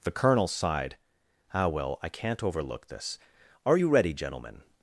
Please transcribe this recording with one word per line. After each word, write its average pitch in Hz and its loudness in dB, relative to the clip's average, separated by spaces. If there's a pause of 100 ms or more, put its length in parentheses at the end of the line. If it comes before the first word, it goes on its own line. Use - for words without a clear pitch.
The 85 -2
colonel 123 4
sighed. 73 -4 (560)
"Ah, 92 2
well, 71 -2
I 85 -8
can't 113 -6
overlook 78 -6
this. - -12 (460)
Are 147 6
you 175 4
ready, 107 6
gentlemen?" 64 -8 (200)